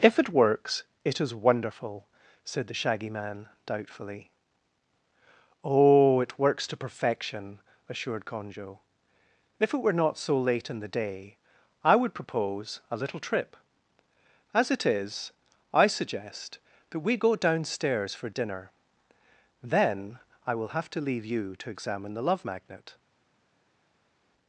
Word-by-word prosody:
"If 225 0 +9
it 325 - +4
works, 390 - +3 0.2
it 145 -1 0
is 140 -6 -1
wonderful," 110 -3 0 0.4
said - - -4
the - - -12
Shaggy 110 -1 -1
Man 105 0 -8 0.2
doubtfully. 105 -1 -9 1.3
"Oh, 140 -1 +8
it 125 - -5
works 140 +1 +3
to - - -8
perfection," 110 -6 -4 0.3
assured 110 -4 -6
Conjo. 100 -2 -10 0.8
"If 220 +6 +2
it 280 - -1
were 215 -4 +3
not 160 -2 +2
so 145 -4 +1
late 125 -2 0
in 115 - -7
the 105 - -9
day, 100 -2 -6 0.5
I - - +9
would - - +1
propose 100 +2 -5
a - - -4
little - - -6
trip. - - -2 1.0
As - - +4
it - - +1
is, 100 +1 -2 0.4
I - - +8
suggest - - -5 0.3
that 160 - -6
we 225 +9 +2
go 225 0 +4
downstairs 160 - 0
for 120 - -8
dinner. 95 -4 -6 0.9
Then 100 +3 +1 0.3
I 120 - 0
will 110 -1 -5
have 160 -1 -4
to 165 - -4
leave 125 -6 -3
you 110 -4 -4
to - - -11
examine 100 +1 -7
the 115 - -5
Love 185 +1 0
Magnet. 95 -1 -11
115 Hz, 135 wpm, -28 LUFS, 100-140 Hz, 1.3 s, If